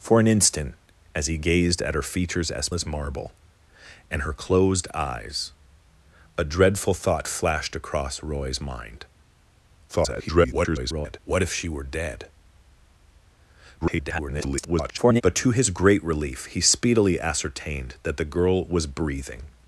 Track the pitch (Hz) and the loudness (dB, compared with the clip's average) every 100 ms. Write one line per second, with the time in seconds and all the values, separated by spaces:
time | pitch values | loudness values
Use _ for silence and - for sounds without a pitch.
0 | - 113 110 110 - - 71 - _ _ | 6 6 6 6 4 0 -8 -10 _ _
1 | _ 82 80 80 80 87 87 90 - 78 | _ -6 -4 -2 2 2 2 0 -2 -4
2 | - 90 87 90 82 - - 87 - 76 | -4 -4 -2 -2 -2 -4 -4 -4 -4 -6
3 | 71 65 - _ _ _ _ _ - - | -6 -8 -10 _ _ _ _ _ -20 -20
4 | _ 76 76 73 - 92 95 92 - 82 | _ -6 -6 -8 2 4 4 2 -2 -6
5 | 71 60 52 - - - - - _ _ | -6 -6 -8 -10 -10 -14 -20 -20 _ _
6 | _ _ - - 76 82 95 101 - 92 | _ _ -10 -4 -2 6 6 6 0 0
7 | - 78 - - 85 78 - 71 - 76 | 0 0 -2 -2 0 0 -4 -8 -6 -4
8 | 69 - 78 71 67 64 69 60 55 58 | -4 -6 -6 -4 -4 -6 -8 -10 -12 -16
9 | - _ _ _ _ _ _ _ _ - | -20 _ _ _ _ _ _ _ _ 0
10 | 76 73 - 78 85 - 87 82 64 78 | 0 -2 2 4 4 4 0 0 -4 -4
11 | 73 - - 92 92 - 87 73 69 78 | -6 -10 -2 0 0 -2 -4 -6 -6 -6
12 | 80 57 - _ _ _ _ _ _ _ | -6 -8 -16 _ _ _ _ _ _ _
13 | _ _ _ _ _ - - - 82 85 | _ _ _ _ _ -20 -20 -4 -2 -2
14 | 73 76 69 71 69 69 - 85 69 - | -4 -6 -6 -4 -4 -4 0 0 -2 2
15 | 123 120 92 - 131 117 113 87 98 101 | 4 6 4 2 0 2 0 4 4 6
16 | 82 76 73 64 - 92 - - 120 113 | 2 -2 -2 -6 -6 0 2 2 4 4
17 | 101 82 80 78 - - - 71 64 - | 4 2 -2 -4 -6 -8 -8 -8 -8 -8
18 | 82 73 73 82 90 92 82 85 76 67 | -6 -4 -2 2 2 2 2 -2 -2 -2
19 | 78 67 65 62 73 _ | -4 -4 -8 -14 -16 _